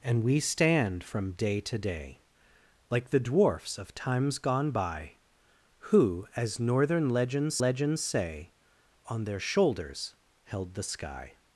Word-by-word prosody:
And 120 Hz, -3 st, +1 dB
we 130 Hz, +5 st, +4 dB
stand 140 Hz, -, +3 dB
from 95 Hz, 0 st, -5 dB
day 105 Hz, +2 st, -1 dB
to 110 Hz, +3 st, -4 dB
day, 80 Hz, -, -7 dB, 0.7 s
Like 120 Hz, +1 st, -1 dB
the 140 Hz, -, +4 dB
dwarfs 145 Hz, +12 st, +2 dB
of 100 Hz, -2 st, -13 dB
times 135 Hz, +1 st, -1 dB
gone 135 Hz, +2 st, 0 dB
by, 85 Hz, -, -4 dB, 0.8 s
Who, 90 Hz, +3 st, +5 dB
as 120 Hz, -1 st, -3 dB
Northern 140 Hz, +6 st, +2 dB
legends 140 Hz, +5 st, 0 dB
legends 145 Hz, +5 st, +1 dB
say, 80 Hz, -, -3 dB, 0.6 s
On 115 Hz, -2 st, -5 dB
their 100 Hz, -2 st, -5 dB
shoulders -, -, 0 dB, 0.3 s
held 95 Hz, -1 st, -8 dB
the -, -, -6 dB
sky. -, -, -8 dB
120 Hz, 135 wpm, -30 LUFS, 100-140 Hz, 0.8 s, Who